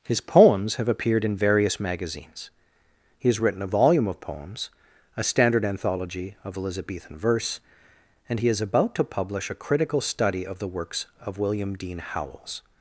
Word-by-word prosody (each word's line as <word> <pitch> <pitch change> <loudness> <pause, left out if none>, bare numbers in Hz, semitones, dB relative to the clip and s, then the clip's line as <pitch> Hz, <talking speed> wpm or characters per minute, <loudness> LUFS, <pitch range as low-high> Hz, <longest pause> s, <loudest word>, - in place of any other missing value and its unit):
His - - -1
poems 105 +3 +7
have 120 -3 -2
appeared 115 -1 +1
in 105 -2 0
various 105 +1 +3
magazines, 90 -4 -7 0.7
he 125 - +2
has 115 -3 +2
written 110 -4 0
a 100 - -4
volume - - +5
of - - -6
poems, - - -9 0.4
a - - -3
standard 120 -2 +4
anthology 95 -1 -4
of 100 -1 -10
Elizabethan 95 -4 -8
verse, 115 +2 0 0.7
and 120 -2 -3
he 120 +2 +1
is 110 -2 +1
about 105 -3 +1
to - - +1
publish 95 0 -5
a - - -6
critical 145 -1 0
study 95 -6 -1
of 95 -1 -10
the 100 - -5
works 85 -2 -5
of 100 -1 -9
William 100 -1 -2
Dean 90 -2 -9
Howells. 85 - -8
100 Hz, 170 wpm, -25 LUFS, 95-110 Hz, 0.7 s, poems